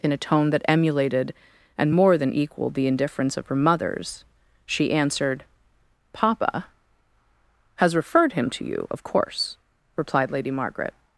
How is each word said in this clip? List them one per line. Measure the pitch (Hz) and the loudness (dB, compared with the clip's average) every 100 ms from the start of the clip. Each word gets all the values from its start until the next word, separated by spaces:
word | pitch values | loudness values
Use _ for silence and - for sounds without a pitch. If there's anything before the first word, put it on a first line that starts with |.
In | 151 | 0
a | 143 | -2
tone | - 156 151 | 2 2 4
that | 151 - | 0 2
emulated, | 160 160 143 135 127 135 - _ _ _ - | 2 2 2 0 0 -2 -8 _ _ _ -2
and | 151 | 2
more | 165 190 170 | 4 6 4
than | 131 | 2
equaled, | 123 147 - 127 | -2 -4 -4 -4
the | 139 135 | -2 0
indifference | 131 143 - 135 139 | 0 -2 -2 -4 -4
of | - | -4
her | 135 | 0
mother's, | 151 170 90 - - - _ _ _ _ | 2 2 -2 -6 -10 -14 _ _ _ _
she | - - 147 | -8 -2 0
answered: | 156 143 - 139 135 - _ _ _ _ _ _ | 2 0 -2 -4 -6 -12 _ _ _ _ _ _
"Papa?" | - 214 226 - - - _ _ _ _ _ _ _ _ _ _ - | 0 0 2 -2 -4 -10 _ _ _ _ _ _ _ _ _ _ 0
"Has | 180 | 2
referred | 165 - 330 330 | 2 2 2 2
him | - 120 | 0 -4
to | - | -4
you, | - - 50 | -6 -6 -6
of | - | -8
course," | - - - - - - _ _ _ - | -2 -2 -2 -6 -10 -10 _ _ _ -8
replied | 151 139 131 | 0 0 0
Lady | 139 131 | -2 -4
Margaret. | 135 120 - - _ _ | -4 -6 -6 -8 _ _